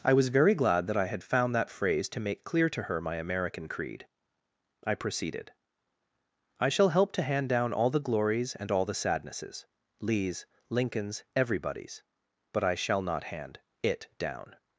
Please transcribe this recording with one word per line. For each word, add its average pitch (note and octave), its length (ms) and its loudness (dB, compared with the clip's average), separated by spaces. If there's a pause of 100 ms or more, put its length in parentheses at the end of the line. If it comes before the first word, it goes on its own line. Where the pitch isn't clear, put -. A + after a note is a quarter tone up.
I C3+ 100 6
was C3 160 6
very D3 260 6
glad F2+ 320 4
that G#2+ 100 0
I G2 80 4
had F2+ 180 -6
found B2 300 0
that A#2 160 0
phrase F2 400 0
to - 100 -6
make G#2 240 -4
clear E3 260 2
to A2 140 -4
her F2 160 -2
my E2 180 -4
American E2+ 500 -4
creed. B1+ 400 -8 (760)
I A2 120 0
proceeded. - 560 -6 (1080)
"I C3 100 2
shall G3 200 4
help F#3 240 4
to - 80 -2
hand C#3 280 -2
down A#2+ 220 2
all A#2 180 2
the D3 100 2
glories A#2 560 0
and G#2 160 -6
all F#2+ 140 4
the G2+ 100 -4
sadnesses; - 720 -4 (340)
Lee's, G2+ 460 -2 (240)
Lincoln's, A2+ 540 -4 (120)
everybody's. F#2 640 -2 (520)
But G#2 100 0
I F2+ 120 2
shall G2 260 -2
not E2+ 240 -4
hand D2 340 -12 (240)
'it' - 240 -2 (100)
down." C#2 380 -8 (240)